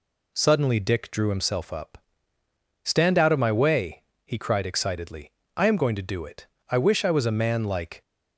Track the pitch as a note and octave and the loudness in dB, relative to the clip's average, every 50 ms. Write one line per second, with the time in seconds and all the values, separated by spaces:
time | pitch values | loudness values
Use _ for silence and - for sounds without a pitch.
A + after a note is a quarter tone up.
0 | _ _ _ _ _ _ _ - - D3+ D3+ D3 D3 C3 A#2+ G#2+ F#2+ A2 A#2 A#2 | _ _ _ _ _ _ _ -2 2 2 4 4 4 2 2 0 2 2 0 0
1 | - - - A2 G#2+ G#2 G2 F#2+ - - G#2 F2+ F2 - E2+ D#2 D2 _ - - | -2 -6 -4 -2 -2 0 -2 -2 -4 -4 -4 -6 -6 -8 -10 -10 -10 _ -18 -20
2 | _ _ _ _ _ _ _ _ _ _ _ _ _ _ _ _ _ - - D#3+ | _ _ _ _ _ _ _ _ _ _ _ _ _ _ _ _ _ 0 2 2
3 | D#3+ F3+ F#3 F3 D#3 D#3 D#3 C3+ B2 A2+ G#2+ G#2+ C3+ D#3 D#3+ B2+ F#2+ D#2+ - _ | 4 4 4 4 4 4 4 2 2 2 2 2 2 2 2 0 -2 -4 -10 _
4 | _ _ _ _ _ _ B2 A2 - - A2 G2+ F#2 F#2 - - - G2+ F#2 F2+ | _ _ _ _ _ _ -10 -8 -2 0 0 0 0 -4 -6 -4 -4 -4 -4 -4
5 | E2+ - E2 D#2+ D2 - _ _ _ _ _ - F#3 A3 A3 F#3 C#3+ A#2+ A2 G2+ | -8 -10 -12 -16 -16 -18 _ _ _ _ _ 0 2 2 2 2 0 0 0 -4
6 | F#2 - G2 F2+ D#2 D2 - - - _ _ _ _ _ - B2+ B2+ G3 G#3+ - | -4 -6 -6 -8 -8 -10 -14 -18 -20 _ _ _ _ _ -2 2 2 2 0 2
7 | - F#3 E3 D3 A#2 A#2 G#2+ G#2+ A2+ A#2 A#2 A#2 A2 G2+ G2 F2+ E2+ - - - | 0 0 0 0 0 0 0 0 0 0 0 -2 -2 -2 -4 -4 -6 -8 -14 -20
8 | _ _ _ _ _ _ _ | _ _ _ _ _ _ _